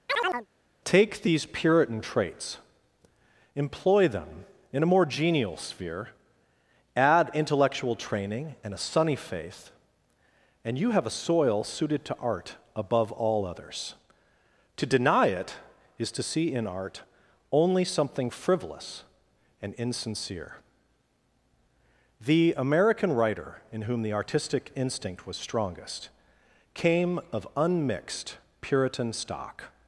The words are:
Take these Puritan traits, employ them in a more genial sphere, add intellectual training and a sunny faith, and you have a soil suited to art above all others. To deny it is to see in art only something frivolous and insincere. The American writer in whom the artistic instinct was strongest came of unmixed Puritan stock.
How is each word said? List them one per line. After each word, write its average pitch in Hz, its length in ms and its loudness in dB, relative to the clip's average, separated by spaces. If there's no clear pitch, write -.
Take 208 380 4
these 165 240 2
Puritan 151 560 2
traits, - 560 -4
employ 180 520 4
them 85 380 -6
in 135 100 0
a 170 100 4
more 185 140 6
genial 135 500 0
sphere, 90 540 -8
add 151 380 6
intellectual 139 640 2
training 110 680 -6
and 101 120 -8
a 95 100 -8
sunny 160 320 2
faith, - 560 -10
and 117 140 -2
you 226 140 0
have 175 140 2
a 110 100 -4
soil 135 480 2
suited 151 420 -2
to 139 140 -6
art 107 360 -4
above 110 360 2
all 110 340 0
others. - 480 -12
To 143 80 0
deny 139 420 4
it 92 280 -4
is 113 140 -4
to - 100 -6
see 156 300 -2
in 117 140 -2
art 95 360 -8
only 180 320 4
something 143 460 -2
frivolous - 720 -4
and 101 140 -8
insincere. 110 840 -8
The 165 380 4
American 175 540 2
writer 110 500 0
in 110 100 -8
whom 113 200 -2
the 107 120 0
artistic 123 600 -2
instinct 123 500 -6
was 90 120 -10
strongest - 720 -6
came 175 480 2
of 107 240 -6
unmixed 151 800 -2
Puritan 127 540 0
stock. - 520 -10